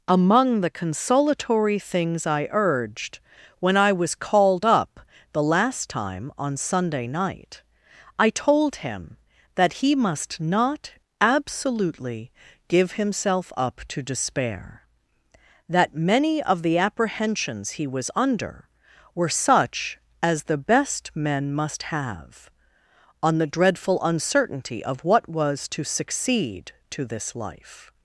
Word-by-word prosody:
Among 210 +6 +5
the 170 -3 -1
consolatory 225 - +1
things 165 -3 -3
I 150 -2 -1
urged, 135 - -1 0.4
when 185 +2 +3
I 200 0 +6
was 170 -6 -1
called 195 +2 +3
up 225 0 +3 0.3
the 150 -2 0
last 170 - +1
time 100 +7 -7
on 140 0 -5
Sunday 155 -5 -2
night, 180 +10 -6 0.5
I 220 - +6
told 290 +5 +2
him, - - -10 0.4
that 180 +7 +2
he 280 +2 +5
must 200 - -1
not 230 - -1 0.3
absolutely 165 - 0 0.4
give 180 +1 +3
himself 195 -3 -1
up 125 -1 -3
to 150 - -6
despair: 125 - -4 0.9
that 180 -2 +3
many 250 - +2
of 185 -8 0
the 170 0 +2
apprehensions 210 - -1
he 155 - -6
was 130 -2 -4
under, 245 -3 -2 0.5
were 170 -2 -1
such - - +3 0.2
as 165 -3 +1
the 155 -2 -1
best 245 - +1
men 145 -2 -2
must 150 -1 -4
have, 110 - -8 0.7
on 160 +1 +3
the 160 - +2
dreadful 180 +3 +2
uncertainty 160 - -1
of 130 +3 -6
what 225 +6 +5
was 150 -4 -3
to 155 - -5
succeed 155 - -2 0.2
to 140 - -6
this 115 -3 -7
life. - - -13
170 Hz, 125 wpm, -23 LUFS, 145-210 Hz, 0.9 s, I